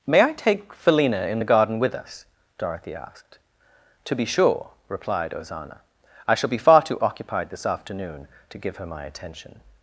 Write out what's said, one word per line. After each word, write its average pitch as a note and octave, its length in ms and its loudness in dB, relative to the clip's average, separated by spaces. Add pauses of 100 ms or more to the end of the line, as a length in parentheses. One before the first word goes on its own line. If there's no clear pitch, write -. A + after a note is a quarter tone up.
"May E3 160 6
I D#4 100 2
take - 400 -2
Felina C3 540 2
in A2 140 -2
the A2 120 -2
garden A2 300 4
with A#2+ 120 0
us?" - 320 -14 (320)
Dorothy E2 380 -8
asked. - 420 -18 (680)
"To - 100 -2
be A#2+ 100 -2
sure," - 500 0 (120)
replied F2+ 460 -6
Ozana. D#2+ 480 -12 (440)
"I A2 100 4
shall B2+ 140 -2
be A#2 160 -4
far D#3+ 180 10
too - 180 -6
occupied G#2 480 -4
this - 180 -10
afternoon F2+ 640 -8 (220)
to G2 120 -14
give F#2 140 -8
her F#2 100 -10
my D#2 160 -10
attention." - 560 -16 (240)